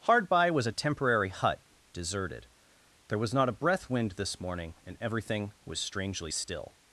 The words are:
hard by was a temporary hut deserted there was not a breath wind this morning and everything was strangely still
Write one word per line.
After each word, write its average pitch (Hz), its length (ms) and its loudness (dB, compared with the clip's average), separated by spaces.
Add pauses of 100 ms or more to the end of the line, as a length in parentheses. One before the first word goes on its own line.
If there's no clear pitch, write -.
hard 226 220 6
by 175 220 6
was 147 160 2
a 113 60 0
temporary 123 580 2
hut 92 320 0 (320)
deserted 85 540 -6 (600)
there 107 100 0
was 110 160 -2
not 135 140 4
a - 20 -2
breath 170 360 0
wind 117 260 0
this - 260 -6
morning 87 340 -6 (100)
and 92 160 -14
everything 107 540 -4 (100)
was - 160 -8
strangely 92 540 -4
still 76 420 -8 (200)